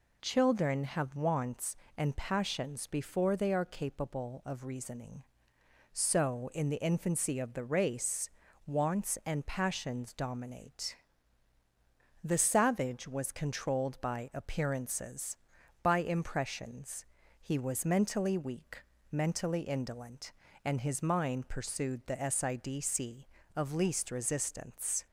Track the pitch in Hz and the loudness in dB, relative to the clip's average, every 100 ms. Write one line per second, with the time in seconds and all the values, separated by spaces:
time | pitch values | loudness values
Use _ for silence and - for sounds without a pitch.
0 | _ _ - 254 262 220 147 135 139 165 | _ _ 0 6 6 6 2 2 0 -2
1 | 139 139 156 156 123 120 - - - - | -2 2 2 4 0 -4 -6 -8 -14 0
2 | 151 - - 196 196 - 135 139 - 151 | 0 2 0 0 0 -2 -4 -6 -4 -4
3 | - 185 185 196 202 190 180 - 143 - | 0 2 4 4 4 2 0 -2 -4 -2
4 | 143 135 123 131 - 131 131 131 - 120 | -4 -4 -6 -8 -8 -6 -6 -8 -8 -10
5 | 107 135 - _ _ _ _ _ _ - | -12 -14 -16 _ _ _ _ _ _ -2
6 | - 180 139 123 123 165 147 147 165 170 | 4 4 4 0 -4 0 0 2 2 2
7 | 185 165 - 131 123 127 120 165 180 120 | 2 0 0 0 -2 -4 0 2 2 0
8 | - - - - - - - 147 151 190 | -4 -2 -6 -10 -20 -16 -2 2 2 2
9 | - - - 147 - - 190 - 135 123 | -2 -4 -2 -2 -2 0 0 0 -4 -4
10 | 120 - 131 123 123 123 104 - - - | -6 -6 -4 -4 -8 -12 -16 -8 -8 -8
11 | _ _ _ _ _ _ _ _ _ _ | _ _ _ _ _ _ _ _ _ _
12 | _ - 156 170 - 220 240 240 127 123 | _ -12 0 2 6 6 4 2 -2 -2
13 | - 135 131 - 147 - - 131 135 131 | -6 -4 -4 -2 -2 0 0 2 0 -2
14 | 123 120 127 139 - - 147 135 123 - | -4 -4 -4 -8 -4 0 2 0 -2 -4
15 | 123 131 - - _ - - _ 175 175 | -6 -8 -8 -10 _ -20 -20 _ 4 4
16 | 175 170 165 151 135 - 135 123 143 - | 4 0 2 0 0 -4 -8 -10 -10 -12
17 | - _ - - - 147 131 127 165 180 | -12 _ -20 -20 -2 0 2 0 4 4
18 | 208 214 190 190 135 123 - - - _ | 4 2 2 0 -2 -8 -12 -18 -18 _
19 | - 147 160 - 170 170 - 139 127 120 | -4 0 0 0 0 0 0 -2 -2 -6
20 | 120 123 - - - - 143 143 139 135 | -12 -14 -16 -16 -20 -6 0 0 0 0
21 | 160 180 147 127 127 - - - 135 127 | 2 2 2 0 -2 -4 -4 -2 -2 -2
22 | - 127 139 - 135 127 135 139 143 - | -6 -2 0 2 0 -2 -4 -4 -2 -2
23 | 120 123 - - - - 139 156 185 147 | -4 -8 -20 -20 -8 -4 -2 2 2 2
24 | - 127 117 143 - - - - - - | -2 -2 0 0 -2 -4 -14 -6 -2 -2
25 | - | -2